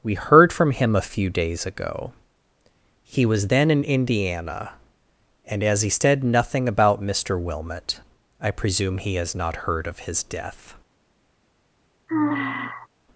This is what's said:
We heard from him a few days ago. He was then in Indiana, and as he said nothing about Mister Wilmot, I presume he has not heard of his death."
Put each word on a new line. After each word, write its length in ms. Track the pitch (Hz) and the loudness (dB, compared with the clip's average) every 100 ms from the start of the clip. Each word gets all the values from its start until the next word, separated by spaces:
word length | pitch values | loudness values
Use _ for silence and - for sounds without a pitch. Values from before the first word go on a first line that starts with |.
We 120 | 110 | -2
heard 360 | 98 - 151 170 | -4 6 8 8
from 200 | - 160 | 4 2
him 240 | 131 117 | 4 2
a 60 | 104 | 2
few 280 | - - 95 | 0 -2 -2
days 380 | 92 82 85 - | 0 -2 -4 -8
ago. 460 | - - - - - _ _ _ _ _ _ _ _ | -8 -8 -8 -10 -16 _ _ _ _ _ _ _ _
He 200 | _ - | _ 0
was 240 | 117 110 98 | 2 2 2
then 220 | 131 156 | 2 4
in 140 | 147 | 2
Indiana, 880 | 147 131 127 110 92 87 82 - 107 - _ _ _ _ _ _ | 2 0 2 0 0 -4 -8 -10 -12 -16 _ _ _ _ _ _
and 160 | - 104 | -8 -2
as 220 | 107 104 | 0 0
he 60 | 107 | 0
said 340 | - 139 139 | 2 2 2
nothing 440 | 127 120 120 139 123 | 2 2 0 -2 0
about 360 | 107 104 104 | 4 4 4
Mister 340 | 101 98 - 92 | -2 -4 -2 -4
Wilmot, 640 | 87 76 80 85 - - - _ _ _ | -2 -6 -8 -10 -8 -8 -10 _ _ _
I 80 | 107 | -6
presume 480 | - 110 92 95 92 | -2 -2 0 -2 -2
he 180 | 104 | -4
has 200 | 90 85 | -4 -4
not 320 | 90 85 - - | -4 -6 -4 -4
heard 180 | 82 | -4
of 140 | 85 - | -6 -10
his 240 | - 82 | -6 -6
death." 520 | - 82 76 - - - _ _ _ _ _ _ _ _ _ _ _ _ _ 311 294 285 269 - - - - _ _ | -6 -10 -10 -16 -20 -20 _ _ _ _ _ _ _ _ _ _ _ _ _ 0 0 0 -4 -8 -10 -14 -18 _ _